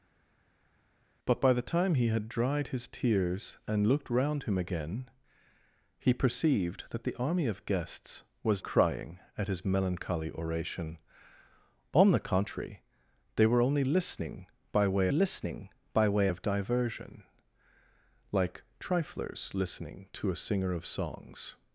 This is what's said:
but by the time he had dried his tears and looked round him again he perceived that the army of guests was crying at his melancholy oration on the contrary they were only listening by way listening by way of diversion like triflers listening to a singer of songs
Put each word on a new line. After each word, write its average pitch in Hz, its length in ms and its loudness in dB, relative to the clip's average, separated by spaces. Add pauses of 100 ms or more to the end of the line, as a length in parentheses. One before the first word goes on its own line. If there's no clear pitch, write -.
(1200)
but - 160 2
by 131 120 6
the 120 80 2
time 175 340 0
he 123 120 4
had 110 220 0
dried 139 400 -2
his 123 180 -4
tears 95 720 0 (100)
and 104 200 2
looked 135 220 2
round 139 360 0
him 101 120 0
again 90 520 -4 (920)
he 127 140 2
perceived 117 800 0
that - 120 -8
the 123 120 -4
army 156 300 -2
of 107 200 -4
guests - 580 -4 (200)
was 104 220 0
crying 80 600 0 (160)
at 98 100 -2
his 92 180 -4
melancholy 92 680 0
oration 82 680 -4 (960)
on 196 160 8
the 127 100 4
contrary 95 640 -2 (540)
they 110 100 6
were 120 140 4
only 139 240 2
listening 110 680 -2 (220)
by 101 160 4
way 95 220 4
listening 98 640 -2 (200)
by 110 160 4
way 101 180 2
of 90 140 -2
diversion 107 840 -2 (1080)
like 92 320 0 (160)
triflers - 760 -4
listening 92 600 -4
to - 180 -2
a 87 40 -2
singer 95 380 0
of 85 140 -4
songs - 680 -8 (200)